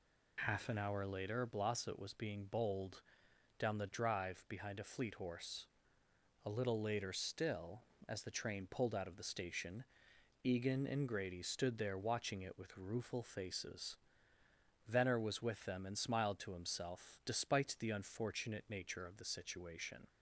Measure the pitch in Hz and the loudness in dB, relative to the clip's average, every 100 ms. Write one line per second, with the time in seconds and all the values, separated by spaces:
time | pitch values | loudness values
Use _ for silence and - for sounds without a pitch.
0 | _ _ _ - - 101 - 107 101 101 | _ _ _ 0 2 2 2 0 2 2
1 | 98 95 95 117 120 107 104 120 - - | 0 0 0 0 0 2 2 2 -2 -4
2 | 98 - 107 101 101 110 113 95 95 - | -6 -4 -4 -4 -2 2 2 0 -2 -8
3 | - - - - _ _ 113 107 101 - | -18 -20 -20 -20 _ _ 0 2 -2 2
4 | 117 104 95 90 - 98 104 101 98 - | 2 4 0 -4 -8 -6 -4 -6 -6 -2
5 | 117 - 92 82 - - - _ _ _ | -2 -2 -6 -6 -6 -8 -10 _ _ _
6 | _ _ _ _ 110 107 123 113 107 104 | _ _ _ _ -2 2 4 4 4 2
7 | 95 92 - - 160 90 82 107 - - | 2 -2 -4 0 0 0 -4 -10 -14 -16
8 | - 110 - - 117 101 95 - 123 104 | -6 -4 -4 -2 -2 -2 -4 2 2 2
9 | 92 90 - - 87 - 87 104 - - | -2 -6 -6 -4 -2 -2 -4 -6 -10 -18
10 | - - - _ 127 123 127 131 139 139 | -20 -20 -20 _ 4 4 4 2 2 2
11 | 135 107 95 90 87 - 131 113 104 95 | 2 2 0 -2 -4 2 2 4 0 2
12 | 104 117 - 98 92 - 92 - 92 120 | 2 2 0 -4 -4 -8 -10 -8 0 0
13 | - 127 113 - 92 - - - - - | 0 -4 -2 -4 -2 -2 -4 -6 -8 -8
14 | - - - - - - _ _ - 120 | -16 -20 -20 -20 -20 -20 _ _ 4 6
15 | 127 120 110 - 117 107 - 92 95 101 | 8 6 2 2 0 0 -2 -4 -2 -2
16 | - 113 104 95 - 90 87 - 87 90 | 2 4 4 2 -4 -6 -4 -4 -4 -6
17 | - - - 113 - 143 139 - 113 104 | -12 -8 -2 -2 4 4 4 -2 0 0
18 | 95 - 110 - 117 107 - 101 90 - | -4 -2 -2 0 -2 -4 -4 -6 -4 -6
19 | 90 101 92 - - 90 87 80 - - | -6 -6 -4 -4 -4 -6 -6 -4 -6 -6
20 | - _ | -14 _